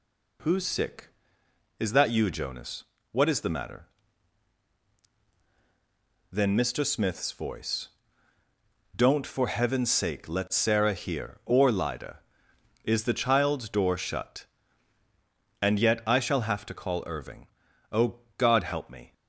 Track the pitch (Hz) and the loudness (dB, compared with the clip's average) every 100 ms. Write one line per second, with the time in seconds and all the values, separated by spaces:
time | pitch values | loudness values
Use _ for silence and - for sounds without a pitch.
0 | _ _ _ _ 151 185 180 - 76 - | _ _ _ _ 0 0 0 -4 -4 -6
1 | - _ _ _ _ _ _ _ 104 123 | -20 _ _ _ _ _ _ _ 2 4
2 | 143 113 104 80 67 64 58 - - _ | 4 4 2 0 -6 -6 -12 -14 -16 _
3 | _ 117 151 143 98 78 57 52 - _ | _ 0 2 2 -2 -4 -6 -12 -18 _
4 | _ _ _ _ _ _ _ _ _ _ | _ _ _ _ _ _ _ _ _ _
5 | _ _ _ _ _ _ _ _ _ _ | _ _ _ _ _ _ _ _ _ _
6 | _ _ _ 98 101 104 123 - 139 - | _ _ _ 0 2 2 0 -2 -2 0
7 | 98 87 - - 76 57 - - - _ | -2 -2 -10 -6 -8 -8 -8 -8 -10 _
8 | _ _ _ _ _ _ _ _ _ - | _ _ _ _ _ _ _ _ _ 2
9 | 123 147 139 - 120 - 117 127 120 - | 4 4 -2 -2 -2 0 0 0 0 0
10 | 92 71 - 87 92 - - 107 107 95 | 0 -4 -4 -4 -2 -2 2 2 2 0
11 | - 78 58 - - 123 135 101 73 64 | -4 -6 -6 -12 2 4 6 4 -2 -4
12 | 50 - _ _ _ _ _ _ - 110 | -12 -16 _ _ _ _ _ _ -2 0
13 | 120 110 127 135 143 143 110 104 92 90 | 0 -2 2 2 2 -2 -2 0 2 0
14 | - 69 - - - _ _ _ _ _ | -4 -6 -8 -16 -20 _ _ _ _ _
15 | _ _ _ _ _ _ 101 104 110 117 | _ _ _ _ _ _ 2 4 4 2
16 | - 127 - 139 110 104 - 90 98 87 | 2 0 2 -2 0 -4 -6 -8 -4 -4
17 | - 78 65 55 - _ _ _ _ 110 | -4 -8 -8 -16 -20 _ _ _ _ 2
18 | 120 117 _ - 120 113 85 82 - 64 | 2 0 _ 0 4 4 2 -6 -8 -16
19 | - _ | -18 _